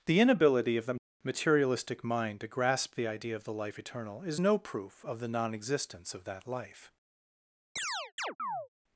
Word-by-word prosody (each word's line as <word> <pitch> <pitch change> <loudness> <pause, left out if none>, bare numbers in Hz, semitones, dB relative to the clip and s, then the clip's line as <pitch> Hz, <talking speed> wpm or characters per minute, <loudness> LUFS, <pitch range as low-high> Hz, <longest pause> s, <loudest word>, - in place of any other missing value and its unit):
The 165 +3 +7
inability 150 - +7
of 115 - -3
the 125 -1 -1 0.3
Materialistic 130 -3 +3
mind 115 -3 -1
to 110 - -6
grasp 130 +2 +2
the 120 - -1
idea 110 +1 -4
of 110 - -9
the 110 - -6
Life 105 -1 -6
Eternal 115 - -9
is 160 -3 -3
no 205 +3 +5
proof 100 - -9
of 120 -1 -6
the 120 - -4
non 115 -1 -1
existence 110 -5 -3
of 90 - -13
that 95 -2 -9
Life. 125 0 -9
120 Hz, 160 wpm, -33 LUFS, 110-135 Hz, 0.3 s, The